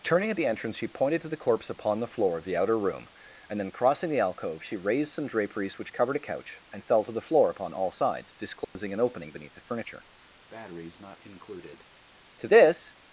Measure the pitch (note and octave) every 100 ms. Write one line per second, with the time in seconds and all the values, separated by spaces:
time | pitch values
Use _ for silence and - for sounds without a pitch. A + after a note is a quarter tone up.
0 | - E3+ G#3+ G3 C#3 A2 A#2 - A2+ -
1 | D3 D#3+ D#3+ D#3+ - A2 - A#2 G#2+ G#2+
2 | A#2 - G2 E2 F#2 F2 G2+ A2+ G2 C2+
3 | A#1 - - - - G#2 F#2+ - B2 D3
4 | E3+ C#3 F#2+ - F#2+ D#2+ - G#2 F#2+ B2+
5 | D3 - C#3 A2+ G2+ G#2+ G2 - G#2 -
6 | B2 C#3 - D2 - - - G2+ - A2+
7 | G#2+ A2 - D#3 G2+ E2+ F2+ D#2 F#2 -
8 | C3 C#2 - - G#2 - - - G2+ G2
9 | B2 F2+ D#2 D2+ D2 - - A#2 - -
10 | - - - - - A2 G#2+ E2+ E2+ E2+
11 | G2 F#2+ G#2 F#2 - F#2+ D#2+ C#2+ - -
12 | - - - - A2+ A3 E3 F3 - -
13 | -